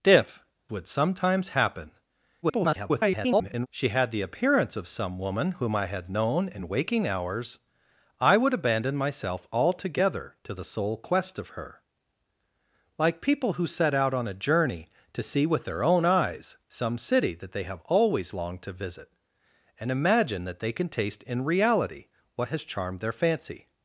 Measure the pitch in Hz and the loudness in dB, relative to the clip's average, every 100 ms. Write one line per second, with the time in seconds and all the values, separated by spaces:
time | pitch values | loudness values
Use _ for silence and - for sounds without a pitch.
0 | 196 175 101 - _ _ _ 101 82 - | 8 8 6 -12 _ _ _ -6 -4 0
1 | 160 185 185 190 185 135 110 - 76 _ | 0 2 0 0 0 2 2 0 -14 _
2 | _ _ _ _ 170 233 175 151 101 139 | _ _ _ _ 0 2 0 0 0 2
3 | 208 180 107 190 - 117 123 - 131 120 | 2 2 2 2 0 -4 -6 -2 0 2
4 | 123 110 95 - 262 277 127 107 90 - | 0 0 -4 0 2 2 2 -4 -6 -4
5 | 95 92 95 98 170 180 120 107 95 95 | -4 -2 -2 0 -2 -2 0 0 0 -4
6 | 90 101 113 147 190 - 85 104 160 233 | -2 0 0 0 -2 -6 -4 -2 0 0
7 | 151 95 87 104 120 - _ _ _ _ | 0 -2 -2 -4 -6 -12 _ _ _ _
8 | _ _ 131 202 262 240 131 110 120 143 | _ _ 4 6 4 2 2 2 0 -2
9 | 139 - 95 90 - 113 151 175 185 143 | -2 -2 -4 -6 -4 0 0 0 -4 0
10 | 190 113 67 _ - 92 90 - 101 110 | 0 0 -10 _ -10 -8 -6 -2 -2 -4
11 | - 185 180 - 90 - 69 - _ _ | 0 -2 0 -10 -10 -12 -14 -16 _ _
12 | _ _ _ _ _ _ _ _ _ - | _ _ _ _ _ _ _ _ _ 0
13 | 160 165 - 285 233 139 170 - 160 139 | 0 2 -2 0 0 0 -2 2 2 4
14 | 135 127 113 95 139 165 151 85 80 _ | 2 0 -4 -4 2 4 2 -2 -10 _
15 | _ - - 143 151 151 - 85 127 180 | _ -6 -2 0 2 0 -2 0 2 4
16 | 170 185 107 85 - - _ - 117 117 | 4 2 2 -4 -12 -16 _ -4 -2 -2
17 | - 254 143 85 92 104 90 92 - 185 | 0 2 2 -4 -8 -6 -6 -8 2 4
18 | 226 135 90 95 87 90 - 92 95 - | 4 2 -2 -4 -4 -6 -10 -8 -8 -8
19 | - _ _ _ _ _ _ _ 117 131 | -16 _ _ _ _ _ _ _ -4 0
20 | 165 233 170 92 90 87 113 - 175 - | 2 2 2 -2 -4 -4 -4 -2 -4 -2
21 | 104 - - 123 135 180 220 220 117 73 | -2 -4 -6 -4 0 2 2 2 0 -6
22 | - _ _ - 120 151 - - 92 92 | -18 _ _ -6 -4 -4 -6 -6 -4 -4
23 | 110 - 170 160 - - _ _ | -6 0 0 0 -6 -14 _ _